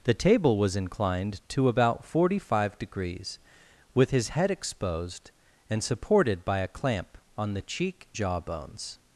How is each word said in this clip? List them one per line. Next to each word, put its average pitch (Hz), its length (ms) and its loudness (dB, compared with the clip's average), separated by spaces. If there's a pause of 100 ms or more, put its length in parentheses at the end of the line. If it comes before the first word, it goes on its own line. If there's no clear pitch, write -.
The 120 100 2
table 165 440 4
was 101 180 2
inclined 95 720 -2
to 131 180 2
about 117 360 2
forty 180 360 0
five 104 400 -2
degrees, 95 600 -8 (540)
with 127 180 4
his 123 180 0
head 190 220 0
exposed 87 800 -6 (380)
and 110 140 -2
supported 120 600 2
by 98 160 0
a 95 80 -2
clamp - 500 -4 (200)
on 104 160 -4
the 98 80 -4
cheek - 520 -10
jaw 92 260 -2
bones. 82 600 -10 (160)